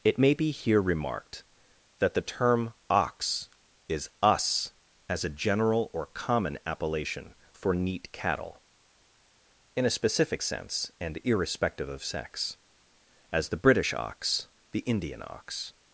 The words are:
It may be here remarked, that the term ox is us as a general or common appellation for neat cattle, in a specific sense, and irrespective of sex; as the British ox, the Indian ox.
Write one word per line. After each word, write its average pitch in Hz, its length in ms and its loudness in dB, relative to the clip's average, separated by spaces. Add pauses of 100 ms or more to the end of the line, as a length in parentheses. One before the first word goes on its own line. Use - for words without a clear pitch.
It 107 140 4
may 135 160 6
be 156 180 0
here 107 300 4
remarked, 76 600 -2 (560)
that 95 160 4
the 95 60 4
term 117 520 0 (160)
ox - 600 0 (380)
is 76 220 -4 (140)
us - 480 2 (360)
as 87 160 -2
a 85 60 -2
general 107 640 2
or 80 140 -6
common 95 580 -2
appellation 78 680 -4 (180)
for 92 220 0
neat 92 360 -2
cattle, - 500 -4 (1120)
in 127 100 0
a 120 60 4
specific - 520 0
sense, - 580 -6
and 80 240 -6
irrespective 85 680 0
of 67 140 -10
sex; - 520 -8 (760)
as 80 180 0
the 87 60 -2
British 110 380 4
ox, - 540 -4 (240)
the 107 80 -2
Indian 82 420 -4
ox. - 520 -12 (200)